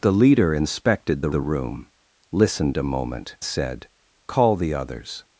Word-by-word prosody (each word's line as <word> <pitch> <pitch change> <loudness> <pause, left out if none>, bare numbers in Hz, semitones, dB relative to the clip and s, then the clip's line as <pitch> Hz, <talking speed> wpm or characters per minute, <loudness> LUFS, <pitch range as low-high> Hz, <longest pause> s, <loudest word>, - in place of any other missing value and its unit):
The 105 - +4
leader 115 - +6
inspected 75 -2 0
the 75 - -2
the 70 0 0
room, 70 -3 -5 0.4
listened 85 -8 +2
a - - -1
moment, 65 -3 -5
said: 65 -2 -4 0.4
"Call 115 -4 +3
the 85 -4 -2
others." 65 -4 -8
75 Hz, 145 wpm, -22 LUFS, 65-100 Hz, 0.4 s, leader